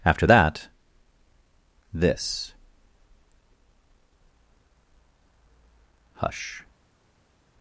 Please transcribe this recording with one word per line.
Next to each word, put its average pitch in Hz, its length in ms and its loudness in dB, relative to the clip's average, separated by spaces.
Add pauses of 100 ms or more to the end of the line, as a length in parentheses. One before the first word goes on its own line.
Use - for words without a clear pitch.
After 82 220 0
that 90 440 4 (1200)
this - 580 -2 (3750)
hush. - 500 -10 (960)